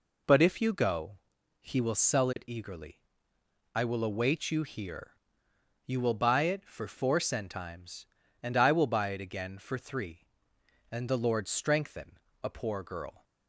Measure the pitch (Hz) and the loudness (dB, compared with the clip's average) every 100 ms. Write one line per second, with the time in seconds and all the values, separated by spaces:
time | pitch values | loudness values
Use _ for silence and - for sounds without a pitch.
0 | _ _ - 139 170 - 220 196 104 85 | _ _ 4 6 6 4 -2 2 2 0
1 | 82 101 _ _ _ _ - 131 113 107 | -4 -14 _ _ _ _ -4 -2 0 2
2 | - 139 127 - - 117 101 87 78 - | 2 4 2 -2 -6 -10 -8 -10 -12 -16
3 | _ _ _ _ _ _ _ 113 120 117 | _ _ _ _ _ _ _ -4 -2 0
4 | 110 104 123 156 - 156 147 - 95 76 | -2 2 2 0 -2 -2 -4 -6 -8 -8
5 | - _ _ _ _ _ _ _ - 127 | -12 _ _ _ _ _ _ _ -6 0
6 | 120 107 120 131 160 196 - - 101 - | 0 2 2 4 2 -2 -8 -10 -10 -2
7 | 131 160 - 120 95 95 87 85 90 - | 0 2 0 -4 -6 -8 -10 -12 -14 -18
8 | - _ _ _ 123 123 131 165 139 107 | -18 _ _ _ -2 4 4 6 4 2
9 | 101 98 98 98 92 98 - 131 - 135 | 0 -4 -6 -6 -8 -10 -8 -10 -6 -6
10 | 92 80 _ _ _ _ _ _ _ 117 | -6 -10 _ _ _ _ _ _ _ -8
11 | 123 127 117 110 98 - - 151 147 - | -2 2 2 2 0 -2 2 0 0 -10
12 | - - _ _ - - 113 101 90 87 | -14 -20 _ _ -8 -4 -4 -4 -6 -8
13 | 71 - _ _ | -8 -12 _ _